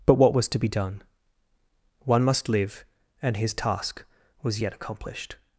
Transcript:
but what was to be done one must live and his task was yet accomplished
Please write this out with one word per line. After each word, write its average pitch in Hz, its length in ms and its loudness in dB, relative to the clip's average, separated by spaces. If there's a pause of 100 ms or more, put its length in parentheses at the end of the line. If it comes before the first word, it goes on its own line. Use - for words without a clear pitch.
but 139 100 8
what 127 180 6
was 127 160 0
to 117 100 -4
be 113 80 -2
done 101 360 -6 (960)
one 123 240 2
must 131 260 0
live 101 360 -2 (360)
and 117 160 -2
his 110 160 -2
task - 500 -6 (380)
was 110 200 -4
yet 104 140 -4
accomplished - 640 -12 (220)